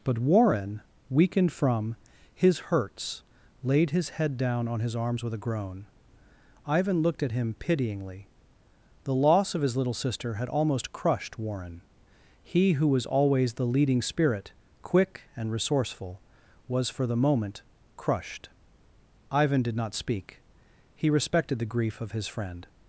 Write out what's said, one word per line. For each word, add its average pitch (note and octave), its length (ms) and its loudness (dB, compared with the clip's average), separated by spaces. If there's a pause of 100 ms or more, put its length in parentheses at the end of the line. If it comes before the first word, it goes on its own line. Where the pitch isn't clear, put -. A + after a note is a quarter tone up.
But B2+ 140 0
Warren, A#2+ 640 2 (280)
weakened F3+ 420 4
from, A2+ 440 0 (380)
his F#3 260 4 (100)
hurts, - 540 -2 (380)
laid C#3+ 300 2
his - 180 -2
head D3+ 260 -2
down A#2+ 320 -2
on A#2 120 -4
his A2+ 160 -2
arms A#2 280 -2
with A#2 100 -4
a G#2+ 80 -8
groan. G2+ 440 -6 (800)
Ivan F3 360 2
looked E3 200 0
at B2+ 120 -2
him A2+ 260 -2
pityingly. G2+ 720 -4 (760)
The C3 100 -2
loss D3+ 400 4
of E3 80 0
his B2 140 0
little B2+ 180 0
sister A#2+ 400 -4
had A#2 140 -4
almost C#3+ 440 0
crushed - 460 -2
Warren. F#2+ 440 -8 (600)
He F#3 320 2
who D3 140 2
was C3 180 2
always C3+ 480 2
the B2+ 120 -2
leading C3 340 2
spirit, A#2+ 520 0 (300)
quick - 400 0 (140)
and A2+ 160 -4
resourceful, A2+ 680 -2 (440)
was B2+ 220 -2
for - 180 -4
the A#2 100 -2
moment A#2+ 460 0 (340)
crushed. - 520 -4 (840)
Ivan C#3 320 2
did A#2 140 -2
not A2+ 180 -4
speak. - 440 -6 (580)
He D#3 140 2
respected D3 480 0
the A2+ 80 -2
grief A2+ 340 -2
of A2+ 120 -8
his A2 140 -4
friend. F2+ 420 -8 (200)